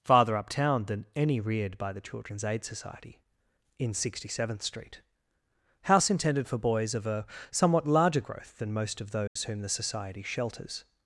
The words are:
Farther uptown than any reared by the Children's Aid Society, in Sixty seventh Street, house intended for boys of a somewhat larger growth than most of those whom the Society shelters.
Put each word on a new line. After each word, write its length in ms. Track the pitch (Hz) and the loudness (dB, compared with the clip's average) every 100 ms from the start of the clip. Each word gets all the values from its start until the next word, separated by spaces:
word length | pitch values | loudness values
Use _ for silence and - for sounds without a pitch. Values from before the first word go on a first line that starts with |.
Farther 320 | - 127 113 | 8 8 8
uptown 500 | 107 - - 147 131 | 2 -2 0 2 2
than 200 | 104 104 - | 0 -6 -6
any 240 | - 151 127 | 0 2 2
reared 380 | 107 110 101 92 | 0 0 -2 -4
by 160 | 98 | -6
the 80 | 98 | -6
Children's 420 | - 113 - 104 | -10 -12 -10 -6
Aid 220 | 107 113 | -4 -4
Society, 560 | - 110 - - 120 - _ _ _ _ _ _ | -6 -10 -12 -14 -18 -20 _ _ _ _ _ _
in 160 | 123 | -4
Sixty 340 | 101 120 - 104 | -2 -4 -6 -8
seventh 360 | - 113 107 | -4 -4 -4
Street, 380 | - 113 - - _ _ _ _ _ _ _ _ | -6 -8 -16 -20 _ _ _ _ _ _ _ _
house 260 | - 190 - | 4 6 6
intended 380 | 185 156 143 127 | 2 2 0 0
for 100 | 120 | 0
boys 380 | 117 113 110 | 2 2 0
of 100 | 113 | -2
a 220 | 107 107 104 - - | -2 -4 -6 -16 -8
somewhat 360 | - 175 165 147 | 2 4 4 6
larger 340 | 151 175 151 | 6 6 2
growth 360 | - - - - | -2 -12 -16 -8
than 160 | 107 | -4
most 260 | 107 107 - | -2 -2 -4
of 120 | 104 | -6
those 320 | 107 104 - | -4 -4 -4
whom 180 | - 104 | -6 -6
the 80 | 101 | -4
Society 540 | - - 107 95 95 | -4 -4 -6 -8 -10
shelters. 600 | 92 - 120 - - - - _ | -6 -4 -4 -6 -12 -12 -14 _